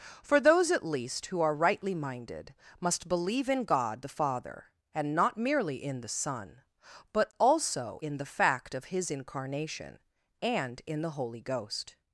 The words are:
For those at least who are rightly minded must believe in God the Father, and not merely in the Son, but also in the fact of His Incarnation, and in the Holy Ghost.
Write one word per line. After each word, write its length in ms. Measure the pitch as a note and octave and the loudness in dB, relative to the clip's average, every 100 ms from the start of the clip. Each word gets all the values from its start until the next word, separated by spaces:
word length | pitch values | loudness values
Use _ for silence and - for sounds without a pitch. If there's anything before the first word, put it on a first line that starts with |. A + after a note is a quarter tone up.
| - - | -18 -20
For 160 | - C#4+ | 4 8
those 320 | C4+ E4+ E4 | 8 8 6
at 140 | F4 | 2
least 420 | E3 D3 B2 - - | 2 -2 -2 -8 -4
who 140 | F3+ | 2
are 120 | D#3 | 2
rightly 400 | D3+ E3+ G#3+ G3 | 4 4 4 -2
minded 600 | F3 C#3+ B2 A#2 D#2+ - - - - | -4 -4 -8 -10 -12 -12 -20 -20 -4
must 280 | F3 - E3 | -2 -2 -2
believe 400 | F3 F3 B3 B3+ | -2 0 0 0
in 180 | C4 | -2
God 380 | A3 D3 A#2 A2 | 2 2 2 -4
the 140 | C3+ | -10
Father, 520 | - D3 B2+ - - - _ _ | -2 -2 -2 -6 -16 -18 _ _
and 180 | D#3 D3 | -4 -2
not 240 | D#3 A3 G#3+ | 2 2 0
merely 460 | A#3+ D4 F3 C3 | 0 0 0 -4
in 160 | C#3+ C3 | -6 -8
the 100 | A2+ | -6
Son, 520 | - D#3 B2+ G2 B2+ _ _ - - _ | -6 -4 -6 -8 -16 _ _ -20 -20 _
but 220 | G#3+ - _ | 0 0 _
also 640 | A#3 D#4+ - D3 A#2 F#2 | 4 4 0 -4 -6 -8
in 160 | D3+ C#3+ | -6 -6
the 100 | C#3 | -6
fact 480 | - F3+ B2+ - | 2 2 2 -4
of 120 | C3+ - | -10 -4
His 220 | F#3 F3+ | -4 -4
Incarnation, 920 | C#3 B2+ C#3 C3 C#3 D#3 - C#2+ - _ _ _ _ | -6 -6 -8 -6 -6 -6 -8 -12 -18 _ _ _ _
and 400 | A3+ A3+ C3 A#2+ | -2 -2 -4 -8
in 180 | - D3+ | -6 -4
the 140 | E3 C#3+ | -4 -4
Holy 240 | A#2+ A#2 | -6 -6
Ghost. 560 | A#2 B2+ G#2 - - _ _ | -4 -4 -4 -10 -10 _ _